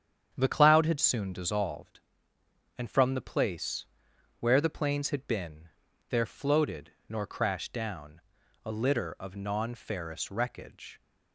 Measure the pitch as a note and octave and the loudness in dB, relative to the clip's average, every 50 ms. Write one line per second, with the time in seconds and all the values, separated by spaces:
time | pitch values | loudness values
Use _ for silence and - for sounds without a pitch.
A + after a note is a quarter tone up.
0 | _ _ _ _ _ _ _ - B2+ C3 - - D3 D3+ D#3 D#3+ D#3 D#3+ D#3+ C#3+ | _ _ _ _ _ _ _ 0 0 0 6 8 8 10 10 8 6 4 2 2
1 | - - - A2+ G2+ F#2+ F2 - F2+ E2+ G#2+ G#2 G2+ E2+ D2 - - _ _ - | 2 0 2 0 -2 -2 -4 -4 -4 -2 0 0 0 0 -4 -8 -12 _ _ -20
2 | _ _ _ _ _ _ _ _ _ _ _ _ _ _ _ - B2 - - C#3+ | _ _ _ _ _ _ _ _ _ _ _ _ _ _ _ -8 -8 0 4 4
3 | C3 C3 C3+ C3 - - - D3 C3 G#2 F2+ E2+ - - - - - _ _ _ | 4 4 2 -4 -6 -4 0 0 0 0 -2 -6 -8 -8 -10 -10 -12 _ _ _
4 | _ _ _ _ _ _ _ _ - A#2 B2+ C#3+ D3 D#3+ - - D3+ C#3+ C#3+ C#3+ | _ _ _ _ _ _ _ _ 2 4 4 4 4 0 -2 0 -2 0 0 -2
5 | C#3+ - D#3 B2+ - - A#2 G2 F2+ D#2+ D2+ D#2 D#2+ E2 _ _ _ _ _ _ | -2 -2 -4 -4 -2 -2 -2 -2 -2 -6 -10 -16 -20 -20 _ _ _ _ _ _
6 | _ _ - A#2 A#2 - - - - C#3 D3 D#3 D3+ A#2 E2+ D2+ D#2 - _ _ | _ _ 0 0 0 -2 -6 -6 0 2 2 2 2 0 -4 -8 -10 -16 _ _
7 | _ _ A2 A2 G#2 - - - A#2 G2+ F#2+ E2+ - - - A#2+ A2+ A2 F#2+ D#2 | _ _ -4 -4 -4 -6 -2 -2 0 0 0 -2 -6 -8 -6 -6 -4 -4 -6 -8
8 | D2 D2+ D#2 D#2+ _ _ _ _ _ _ _ _ _ A2 A2 G#2+ A#2 C3+ C#3+ B2 | -12 -14 -18 -20 _ _ _ _ _ _ _ _ _ -6 -4 0 0 0 2 0
9 | F#2 E2 - _ - F#2+ F#2 G2 G2 G2+ G2+ G#2+ A2+ A#2 A#2+ - - - G#2+ F2+ | -2 -4 -8 _ -10 -10 -8 -6 -4 -2 -2 -2 -2 -4 -8 -12 -8 -8 -6 -6
10 | E2 E2 E2 - - - G2 G#2+ B2 B2 - - - - - - - - - - | -6 -8 -6 -8 -8 -6 -4 -4 -4 -4 -6 -14 -14 -14 -16 -18 -18 -18 -18 -20
11 | _ _ _ _ _ _ | _ _ _ _ _ _